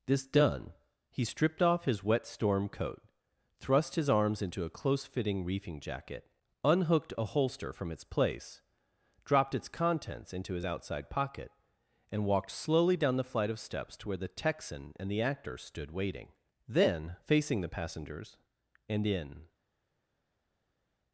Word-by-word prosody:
This 135 0 +2
done, 145 +2 +4 0.4
he 125 - -1
stripped 155 - +1
off 175 0 +5
his 105 -8 +1
wet 115 +3 +3
storm 100 -2 +1
coat, - - -6 0.6
thrust 135 +3 +3
his 155 -4 +1
arms 105 0 +4
into 90 -2 -3
a 80 - -6
close 135 - 0
fitting 105 -6 -2
reefing 90 -4 -4
jacket, - - -9 0.3
unhooked 165 0 +4
a 115 - 0
holster 135 +2 -1
from 90 -4 -7
its 80 - -9
place, - - -1 0.6
dropped 135 -1 +4
its - - -3
contents 165 - -2
into 95 +1 -5
his 90 0 -3
outside 75 -4 -5
pocket, 140 0 -3 0.6
and 105 -1 -1
walked 95 -1 +2
slowly 170 - +4
down 145 -7 +3
the 130 - +1
flight 115 -4 0
of 110 -1 -4
steps - - -7
to - - -12
where 95 -2 -2
the 95 +1 -5
Texan 90 - -4
and 95 +2 -6
the 105 +2 +1
Actor 135 - -2
stood 75 0 -10
waiting. 95 +3 -5 0.4
Then, 80 +2 +3
facing 150 -7 +3
the 85 - -3
passengers, 80 -2 -8 0.5
and 105 0 0
in 85 -5 -3
105 Hz, 155 wpm, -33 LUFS, 95-140 Hz, 0.6 s, off